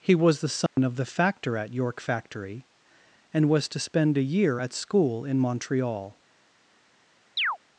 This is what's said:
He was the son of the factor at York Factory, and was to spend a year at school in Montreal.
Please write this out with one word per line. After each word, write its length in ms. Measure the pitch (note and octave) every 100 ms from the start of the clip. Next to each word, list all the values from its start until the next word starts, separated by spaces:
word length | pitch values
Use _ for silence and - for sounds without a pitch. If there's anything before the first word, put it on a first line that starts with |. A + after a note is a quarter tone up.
He 140 | -
was 260 | F3 E3+ D3
the 80 | D3+
son 340 | - E3+ -
of 120 | C3
the 100 | B2
factor 500 | B2+ - F3+ - C3
at 160 | A2+ A2
York 300 | B2 B2 -
Factory, 640 | - A#2 - A2 G2 A2 - _ _ _ _ _ _
and 160 | D#3 D3+
was 200 | D3+ -
to 120 | -
spend 380 | - E3+ D3+ C#3+
a 60 |
year 360 | C3+ F3+ F3+ B2
at 160 | B2+
school 520 | - - G3+ D3 A2+
in 140 | C#3 C3+
Montreal. 760 | B2+ A#2+ - C3 B2+ G#2+ G2 - _ _ _ _ _ _ _ _ _ _ _ - - - _